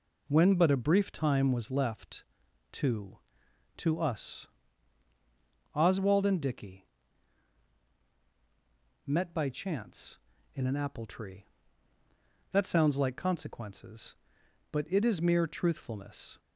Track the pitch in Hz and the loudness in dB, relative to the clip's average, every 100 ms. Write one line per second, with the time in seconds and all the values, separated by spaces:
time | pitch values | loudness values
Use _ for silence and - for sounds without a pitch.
0 | _ _ _ 147 180 185 160 135 120 190 | _ _ _ 4 6 6 4 4 4 2
1 | 196 - 151 139 135 123 110 131 127 107 | 2 -2 2 4 2 0 -2 -2 -2 -4
2 | - - _ _ _ _ _ - 139 110 | -14 -16 _ _ _ _ _ -2 0 0
3 | 101 107 _ _ _ _ _ - 165 165 | -6 -16 _ _ _ _ _ -4 -2 0
4 | 156 110 - - - _ _ _ _ _ | -2 -2 -8 -12 -16 _ _ _ _ _
5 | _ _ _ _ _ _ _ 147 170 190 | _ _ _ _ _ _ _ 2 2 4
6 | 196 202 196 185 147 - 98 92 _ _ | 2 4 2 0 -2 -6 -12 -16 _ _
7 | _ _ _ _ _ _ _ _ _ _ | _ _ _ _ _ _ _ _ _ _
8 | _ _ _ _ _ _ _ _ _ _ | _ _ _ _ _ _ _ _ _ _
9 | - 151 180 170 143 - 196 143 - - | -2 -2 0 -2 -4 -4 -6 -6 -8 -14
10 | - - _ _ _ 139 127 143 143 - | -14 -16 _ _ _ -4 -2 -2 -4 -6
11 | 113 - 101 95 _ _ _ _ _ _ | -12 -10 -10 -12 _ _ _ _ _ _
12 | _ _ _ _ _ 190 190 165 156 139 | _ _ _ _ _ -2 2 4 4 2
13 | 135 127 185 175 120 - 107 - 101 110 | -2 0 -2 -2 -4 -10 -12 -12 -16 -14
14 | - - _ _ _ _ _ 151 147 190 | -14 -16 _ _ _ _ _ -4 0 2
15 | 233 175 175 170 165 - 175 165 - 107 | 2 2 2 2 0 0 0 0 -6 -10
16 | 92 - - - _ | -8 -12 -14 -16 _